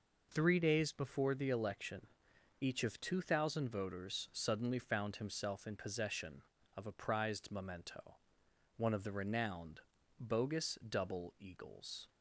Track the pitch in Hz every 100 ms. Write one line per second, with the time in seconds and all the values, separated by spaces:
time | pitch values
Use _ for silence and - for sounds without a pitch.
0 | _ _ _ - 165 180 165 156 151 -
1 | 135 - 135 135 135 120 107 101 - 95
2 | - _ _ - _ _ 135 123 113 -
3 | - 185 - 156 156 156 127 107 95 90
4 | 92 - - - - 110 120 123 - 107
5 | 104 - 104 - 104 98 113 104 110 107
6 | 107 - 82 69 - _ _ - 104 -
7 | - 110 110 101 - 104 95 90 - -
8 | - - _ _ _ _ _ - 113 107
9 | 104 101 98 117 113 87 82 78 - _
10 | _ _ 117 113 135 160 - - 110 107
11 | 95 92 87 _ 98 87 - 50 - -
12 | - _